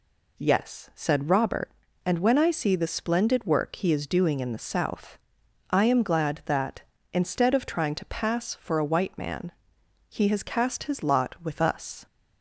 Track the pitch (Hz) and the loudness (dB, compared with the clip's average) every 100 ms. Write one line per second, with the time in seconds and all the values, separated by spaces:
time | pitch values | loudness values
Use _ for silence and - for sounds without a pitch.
0 | _ _ _ _ 147 127 - - - - | _ _ _ _ 2 2 0 -18 -20 -8
1 | - 147 147 190 226 - - _ _ _ | 0 0 4 2 2 -2 -6 _ _ _
2 | 185 170 196 269 320 320 202 180 165 - | -2 2 4 4 2 2 0 0 -2 -4
3 | - 170 226 254 208 147 - - 180 147 | 0 2 2 0 2 0 0 -4 0 0
4 | 147 175 180 143 123 113 - 180 156 - | 0 2 2 0 -4 -6 -4 -4 -2 -6
5 | - - _ _ _ _ _ 185 220 247 | -14 -20 _ _ _ _ _ 2 4 2
6 | 208 160 151 151 - 143 135 - - _ | 2 0 0 -4 -2 -2 -2 -8 -20 _
7 | _ 180 180 - 247 262 - - 151 147 | _ -2 -2 2 2 2 -2 -4 -2 -4
8 | - - 220 233 - - - 160 147 160 | -8 -4 -2 -4 -6 -14 -4 -2 2 0
9 | 196 - - 78 175 _ _ _ _ _ | 0 -6 -8 -6 -8 _ _ _ _ _
10 | _ - 202 202 - - 254 - - 277 | _ 0 0 0 -4 -2 -2 -4 -6 -4
11 | 147 135 127 - 165 - 160 - - - | 2 2 0 -6 -10 -2 -2 -2 -12 -16
12 | - _ _ _ | -20 _ _ _